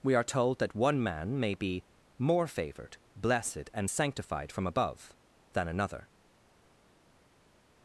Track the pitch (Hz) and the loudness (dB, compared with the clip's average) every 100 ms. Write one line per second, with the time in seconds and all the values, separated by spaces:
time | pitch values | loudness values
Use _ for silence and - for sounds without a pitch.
0 | 135 127 117 135 123 131 104 104 131 147 | 6 4 4 2 2 2 -2 2 2 4
1 | 110 78 85 139 110 98 95 90 - _ | 0 0 -2 0 0 0 -2 -2 -6 _
2 | _ - 131 175 165 - 76 - 60 - | _ -2 2 2 2 -2 -6 -8 -16 -18
3 | _ - 110 123 - - 69 110 98 - | _ -2 2 2 0 -8 -8 -4 -2 0
4 | 147 - - 73 73 - 92 104 98 62 | -2 -2 -6 -6 -4 -4 0 0 0 -2
5 | - - _ _ _ 98 85 87 101 - | -18 -20 _ _ _ -2 -2 0 -2 -4
6 | - _ _ _ _ _ _ _ _ _ | -14 _ _ _ _ _ _ _ _ _
7 | _ _ _ _ _ _ _ _ | _ _ _ _ _ _ _ _